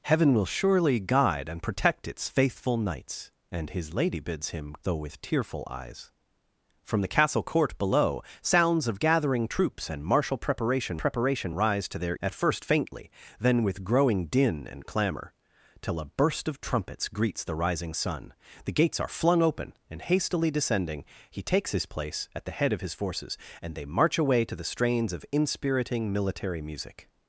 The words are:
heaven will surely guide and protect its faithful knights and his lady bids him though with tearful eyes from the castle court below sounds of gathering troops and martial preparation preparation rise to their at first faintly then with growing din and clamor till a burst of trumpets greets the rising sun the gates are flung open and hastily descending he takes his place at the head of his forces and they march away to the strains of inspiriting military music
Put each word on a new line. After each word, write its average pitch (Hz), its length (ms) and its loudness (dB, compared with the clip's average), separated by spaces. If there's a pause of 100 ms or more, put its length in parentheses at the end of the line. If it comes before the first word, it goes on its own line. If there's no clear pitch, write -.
heaven 156 300 6
will 104 140 4
surely 175 520 2
guide 95 480 2
and 85 140 -8
protect - 460 0
its - 200 -8
faithful 131 480 2
knights 95 560 -4 (200)
and 85 180 -4
his 80 240 -4
lady 113 260 0
bids 76 300 -6
him 73 320 -6
though 90 140 0
with 76 260 -8
tearful 110 480 -4
eyes 64 420 -12 (720)
from 107 200 0
the 92 120 -2
castle 151 300 4
court - 340 0
below 98 460 2 (180)
sounds 165 460 2
of 101 120 -4
gathering 147 480 2
troops - 440 -2
and 73 140 -6
martial 127 340 2
preparation 123 600 -2
preparation 123 600 -2
rise 101 340 0
to - 100 -6
their 87 220 -2
at 98 120 -2
first - 300 -2
faintly 156 480 -2 (260)
then 120 260 4
with 98 200 0
growing 107 440 2
din 98 380 2
and - 200 -12
clamor 98 480 -2 (480)
till 85 180 -2
a 76 60 -4
burst 143 420 0
of 151 140 -6
trumpets - 480 -2
greets 104 340 -2
the 82 120 -4
rising 85 380 -2
sun 73 400 -6 (300)
the - 80 -4
gates 156 300 2
are - 80 -2
flung 170 320 4
open 160 320 0 (160)
and 80 140 -10
hastily 170 460 0
descending 95 540 0 (280)
he 101 100 -6
takes - 320 0
his 90 120 0
place - 480 -8
at 80 120 -8
the 87 100 -8
head 139 160 0
of 95 100 -2
his 87 120 -6
forces - 440 -6 (240)
and 82 140 -8
they 76 100 -8
march 101 320 2
away 131 280 4
to 98 100 -8
the 85 120 -8
strains 120 440 0
of 85 220 -6
inspiriting 131 800 0
military 95 480 0
music - 480 -10 (200)